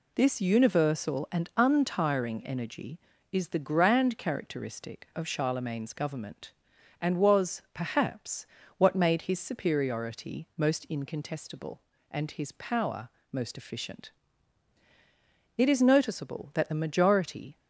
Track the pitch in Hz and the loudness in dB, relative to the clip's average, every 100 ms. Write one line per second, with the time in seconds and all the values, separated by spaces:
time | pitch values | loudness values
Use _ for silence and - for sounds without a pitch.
0 | _ - 269 - 180 214 262 175 156 156 | _ 2 2 2 2 6 6 6 4 2
1 | - 139 - 175 170 - 254 294 269 - | -2 -4 -4 -4 -2 2 4 4 2 0
2 | 156 139 117 113 - 127 113 - 110 160 | 0 0 -2 -4 -6 -6 -6 -8 -12 -12
3 | _ _ _ 190 175 160 139 151 185 247 | _ _ _ -6 -2 -6 -2 4 4 4
4 | 262 226 180 143 - 131 110 - - - | 2 0 -4 -4 -6 -8 -8 -10 -14 -16
5 | - - 160 - 131 127 123 117 110 - | -12 -8 -6 -4 -2 -2 -4 -6 -8 -6
6 | 147 135 101 - - _ _ _ _ _ | -4 -4 -10 -12 -20 _ _ _ _ _
7 | 175 175 202 202 185 - _ - 165 294 | -2 4 6 4 2 -6 _ -8 -2 0
8 | 254 - - - - - - _ 185 190 | 0 -4 -12 -12 -14 -20 -20 _ 4 4
9 | 170 165 - 185 - 247 175 151 135 113 | 2 2 -2 -6 -6 -4 0 0 0 -2
10 | 113 110 - 139 165 - 151 160 - 151 | -6 -8 -10 -12 -12 0 0 0 -6 -6
11 | 139 151 - 156 - 131 - - _ _ | -6 -8 -8 -12 -12 -12 -12 -12 _ _
12 | _ 147 151 - 143 - - 240 175 104 | _ -6 -6 -6 -10 -10 -4 -2 -2 -4
13 | 120 _ _ 131 120 - - 113 - - | -12 _ _ -6 -6 -8 -12 -10 -10 -14
14 | - _ _ _ _ _ _ _ _ _ | -18 _ _ _ _ _ _ _ _ _
15 | _ _ _ _ _ - 262 262 254 277 | _ _ _ _ _ 0 2 6 6 6
16 | 269 - 131 - 139 160 - 156 151 160 | 4 -6 -10 -10 -6 -2 -2 -2 -2 2
17 | 180 202 170 117 110 - | 4 4 0 -10 -14 -18